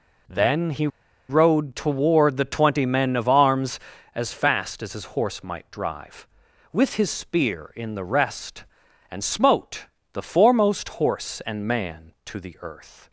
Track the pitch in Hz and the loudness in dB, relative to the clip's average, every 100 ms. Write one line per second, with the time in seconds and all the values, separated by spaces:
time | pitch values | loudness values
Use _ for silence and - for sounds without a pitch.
0 | _ _ _ 92 107 147 170 143 151 _ | _ _ _ 2 2 2 -2 -2 -2 _
1 | _ _ - 143 165 156 147 - 151 135 | _ _ 0 4 6 4 -2 -4 -4 0
2 | 151 160 147 131 135 - 151 143 127 131 | 2 4 4 2 -4 2 2 4 0 0
3 | 131 127 113 139 139 135 131 - - - | 0 0 4 6 6 2 -2 -8 -16 -20
4 | _ - 120 - 147 113 - - 104 107 | _ -8 -8 -2 0 0 -4 -10 -10 -10
5 | - - 107 - 92 85 _ - 90 76 | -8 -4 -4 -6 -10 -12 _ -8 -6 -6
6 | 76 - - _ _ _ _ 175 262 - | -14 -20 -20 _ _ _ _ 0 0 2
7 | 202 - - 175 127 85 76 - 113 104 | -2 -4 -4 -2 0 -4 -10 -10 -8 -8
8 | 90 131 127 - - - - _ _ _ | -2 0 0 -4 -16 -18 -20 _ _ _
9 | _ 92 - - 269 190 - - - _ | _ -10 -8 2 4 4 -2 -18 -18 _
10 | _ - - 165 220 240 208 202 - - | _ -10 -2 4 6 6 2 0 -8 0
11 | 143 101 - - - 107 104 120 90 80 | 0 0 -8 -10 -8 -4 -2 -2 -4 -10
12 | 80 _ - 104 87 - 85 76 - - | -18 _ -12 -12 -12 -12 -14 -14 -20 -20
13 | - | -20